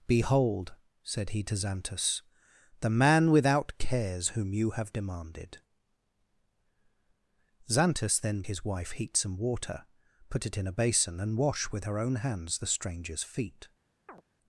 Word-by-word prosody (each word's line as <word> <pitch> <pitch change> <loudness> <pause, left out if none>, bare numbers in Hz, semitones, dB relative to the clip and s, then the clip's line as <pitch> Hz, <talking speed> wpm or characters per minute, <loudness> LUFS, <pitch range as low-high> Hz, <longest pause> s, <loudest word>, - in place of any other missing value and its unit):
"Behold," 120 -5 +2 0.3
said 100 -2 -5
he 105 -1 -3
to 100 +3 -4
Xantus, 95 -2 -1 0.6
"the - - 0
man 150 +8 +7
without 145 -1 +5
cares 95 -8 -1
whom 100 -4 -4
you 110 +1 +1
have 110 0 -6
demanded." 90 -7 -9 2.1
Xantus 145 -4 +4
then 105 -2 -3
his 95 -4 -7
wife 95 -5 -5
heat - - -8
some 95 -2 +2
water, 115 -1 -4 0.4
put - - -4
it 110 -1 -6
in 100 -2 -3
a 95 - -6
basin, 105 -5 +3
and 110 +2 -2
wash 140 +2 0
with 105 -1 -6
her 105 0 -3
own 125 +4 -1
hands 90 -10 -3
the - - -8
stranger's 85 -3 -2
feet. - - -8
105 Hz, 140 wpm, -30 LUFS, 95-120 Hz, 2.1 s, man